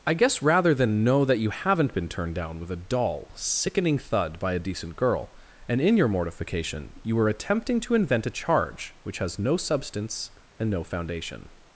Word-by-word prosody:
I 160 -1 +3
guess 250 +7 +4
rather 170 +2 +6
than 110 -6 +2
know 135 +4 +5
that 130 -1 +4
you 110 -1 0
haven't 165 - +2
been 85 -3 -3
turned 85 0 -5
down 80 -1 -6
with 85 +2 -10
a - - -3
dull, 110 +8 -3
sickening 165 -8 +1
thud 80 -7 -2
by 95 0 -1
a 90 - -1
decent 85 -2 -7
girl, - - 0 0.3
and 120 +1 +1
in 195 +10 +5
your 190 - +6
mortification 85 -5 -4
you 115 +1 -1
are 110 -1 +4
attempting 220 - 0
to 240 +1 -3
invent 145 - +3
a - - -2
charge - - -1
which - - -8
has 90 -2 -4
no 130 +12 +1
substance 110 - -3 0.3
and 110 -1 -1
no 90 -5 -2
foundation. 85 -1 -7
110 Hz, 195 wpm, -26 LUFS, -, 0.3 s, rather